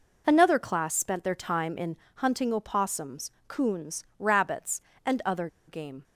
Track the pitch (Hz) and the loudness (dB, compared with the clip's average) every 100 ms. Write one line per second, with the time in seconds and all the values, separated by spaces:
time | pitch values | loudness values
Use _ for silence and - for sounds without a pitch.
0 | _ _ - 311 349 277 - 175 160 - | _ _ 4 6 6 4 0 -4 -2 -4
1 | - 185 185 180 - 170 165 165 170 160 | -2 -2 -2 -4 -2 -2 -2 -4 -6 -6
2 | _ - 262 247 247 220 - 208 196 - | _ -2 -2 0 0 -2 -2 -2 0 -4
3 | 143 135 - _ _ - 254 180 151 - | -8 -12 -14 _ _ -2 0 0 -6 -12
4 | - _ 208 202 185 147 - - _ _ | -14 _ 2 4 2 -4 -6 -8 _ _
5 | - 262 202 180 170 _ _ 165 147 131 | -4 -2 -2 -2 -6 _ _ -12 -12 -14
6 | - | -18